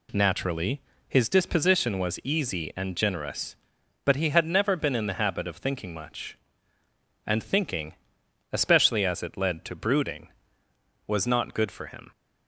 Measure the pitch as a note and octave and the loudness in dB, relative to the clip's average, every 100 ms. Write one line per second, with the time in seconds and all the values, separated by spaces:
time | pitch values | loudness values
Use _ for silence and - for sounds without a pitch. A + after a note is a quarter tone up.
0 | - G2+ G2+ F#2 F2+ E2 F#2 C#3 _ _ | -2 2 4 4 -2 0 -2 -2 _ _
1 | _ - - F#3 - E3 D#3+ F#3 A#2+ F#2+ | _ 2 6 2 4 0 2 2 0 0
2 | F2+ - C3 D#3+ B2+ F2+ D#2+ - F#2+ F2 | -2 -2 -4 -2 -2 -2 -4 -4 -4 0
3 | G#2 F2+ D2 - - - _ _ _ _ | 0 0 -4 -6 -10 -12 _ _ _ _
4 | - C3+ D#3+ D#3 D#3+ F#3 G3+ F3 D3 B2 | 0 2 2 2 2 0 0 0 0 0
5 | G#2 F#2+ G#2 F2+ F2 E2 C3+ C#3 - E2 | -2 0 -2 0 -6 -4 -4 -4 -6 -8
6 | D#2 - - - _ _ _ _ _ _ | -10 -12 -14 -14 _ _ _ _ _ _
7 | _ _ - A2 - G3+ F3+ E2 D#2 - | _ _ -2 -2 2 -2 0 -6 -6 -14
8 | _ _ _ _ _ - - E3 - A2 | _ _ _ _ _ -4 4 6 6 2
9 | F#2+ F2 E2 - F#2+ D#2+ - E2+ A2 D3 | 0 0 -6 -2 -2 -2 -8 -4 0 0
10 | G#2 D2+ D#2 _ _ _ _ _ _ _ | 0 -8 -16 _ _ _ _ _ _ _
11 | - G#2 A#2+ B2 G2 - G#2+ - D2+ - | -2 -2 2 0 0 -2 -2 -4 -12 -12
12 | - _ _ _ | -18 _ _ _